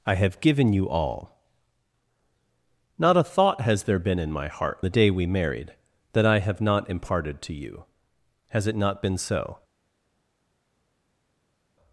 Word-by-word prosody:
I 95 - +2
have 95 0 -1
given 140 -8 +4
you 95 -1 0
all. 80 -1 -4 1.6
Not 180 +2 +5
a 175 - +6
thought 190 -1 +2
has 110 -4 +1
there 100 -3 0
been 90 +1 -1
in 80 -3 -4
my 70 -1 -5
heart - - -6
the 95 - -3
day 105 +2 +5
we 90 -2 -1
married, 90 -2 -3 0.4
that 110 0 +4
I 110 -1 +5
have 100 0 -4
not 105 -1 +1
imparted 85 -5 -5
to 85 - -9
you. 70 - -13 0.6
Has 110 -2 -2
it 110 0 -2
not 100 -1 -2
been 95 -2 -2
so?" - - -4
100 Hz, 150 wpm, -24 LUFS, 90-110 Hz, 1.6 s, a